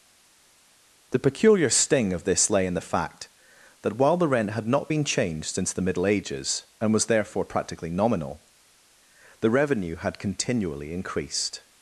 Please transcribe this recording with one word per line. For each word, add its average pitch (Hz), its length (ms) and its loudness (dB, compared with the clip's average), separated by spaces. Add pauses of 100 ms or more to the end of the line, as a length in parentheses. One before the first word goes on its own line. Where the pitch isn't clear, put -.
(1080)
The - 80 0
peculiar 160 520 4
sting 113 420 2
of 87 100 -4
this - 280 2
lay 98 160 4
in 90 80 -2
the 87 60 -2
fact - 500 -6 (520)
that 104 140 -2
while 139 200 4
the 175 120 0
rent 113 220 2
had 107 180 -4
not 135 220 0
been 151 180 0
changed 82 500 -2
since 92 160 -2
the 92 100 -4
middle 90 240 0
ages, 87 600 -2 (160)
and 110 100 0
was 110 140 2
therefore 104 400 0
practically - 440 -6
nominal, 87 540 -2 (960)
the 110 120 2
revenue 117 440 0
had 95 240 -6
continually 87 720 -4
increased. - 680 -6 (200)